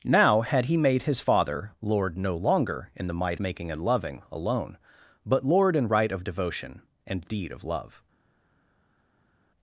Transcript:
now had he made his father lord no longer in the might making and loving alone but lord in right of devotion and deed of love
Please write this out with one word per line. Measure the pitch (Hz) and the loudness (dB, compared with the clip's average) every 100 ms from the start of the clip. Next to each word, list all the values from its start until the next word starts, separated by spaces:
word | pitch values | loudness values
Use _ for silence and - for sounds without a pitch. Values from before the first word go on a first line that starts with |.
now | - 175 170 110 | 4 6 6 4
had | 113 135 | 4 0
he | 123 165 | 2 2
made | 147 131 | 4 2
his | - 131 | 2 0
father | - 104 82 76 104 _ | 4 2 2 -4 -8 _
lord | 104 104 95 87 | -2 0 0 -2
no | 95 85 | -4 -2
longer | 104 180 104 69 - | 0 0 0 -4 -10
in | - 90 | -8 -6
the | |
might | 85 90 87 | -2 -4 -2
making | 98 87 85 | -4 -4 -8
and | 76 | -4
loving | 92 123 85 65 - | -2 -2 -2 -10 -12
alone | 80 90 123 76 - _ _ _ _ 104 | -6 -2 -2 -4 -14 _ _ _ _ -2
but | 131 131 | 0 4
lord | 185 190 160 | 4 4 2
in | 113 | 2
right | 107 110 | 2 2
of | 95 | -2
devotion | 92 90 90 - 65 - _ _ - | -6 -4 -4 -4 -10 -16 _ _ -6
and | 92 - | -6 -4
deed | 107 85 | -6 -6
of | 62 | -8
love | 76 82 50 - _ _ _ _ _ _ _ _ _ _ _ _ _ _ _ _ | -6 -6 -6 -20 _ _ _ _ _ _ _ _ _ _ _ _ _ _ _ _